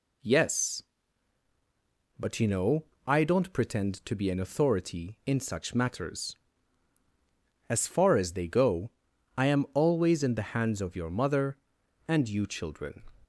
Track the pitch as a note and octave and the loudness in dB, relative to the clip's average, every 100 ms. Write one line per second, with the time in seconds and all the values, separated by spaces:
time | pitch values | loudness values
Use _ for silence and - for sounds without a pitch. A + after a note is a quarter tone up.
0 | _ _ G#2 C#3 D#3 - - - _ _ | _ _ 2 2 4 -2 -4 -6 _ _
1 | _ _ _ _ _ _ _ _ _ _ | _ _ _ _ _ _ _ _ _ _
2 | _ - G#2+ - A2 F#2+ F#2+ D#3 - _ | _ -8 -6 0 0 2 2 0 -2 _
3 | - D3 D#3+ F#3 F#3 - A2+ A2 G2 F#2+ | 0 2 4 2 0 -2 -2 0 -2 -4
4 | - G#2 G2 F2+ F#2 - C#3+ G2 - F2+ | -8 -2 0 -2 -4 0 2 2 -2 -10
5 | E2+ - - C#3 - E2+ - A#2+ B2 - | -10 -10 -2 -2 -2 -8 -4 -2 -2 -4
6 | E2 - - - _ _ _ _ _ _ | -10 -8 -12 -14 _ _ _ _ _ _
7 | _ _ _ _ _ _ _ A#2 - - | _ _ _ _ _ _ _ -4 -2 2
8 | F#3+ B2+ F2+ F2+ F2 A2+ C3 E2+ G#2+ _ | 4 4 2 -4 0 2 2 2 -6 _
9 | _ _ _ - C#3 C#3+ - C#3+ E3 E3+ | _ _ _ 0 2 2 2 2 2 4
10 | E3+ E3 C#3 A2 G2+ A#2 A2+ G2+ F#2 F#2 | 2 2 2 0 -2 -2 0 0 -4 -4
11 | E2 F#2+ C#3 C#3 C#3 C3+ _ _ _ _ | -4 -2 2 2 0 -6 _ _ _ _
12 | - D#3+ A#2 G2+ G2+ - E2 D2+ D2 - | 0 0 2 -2 -2 -4 -8 -6 -10 -10
13 | - - | -20 -20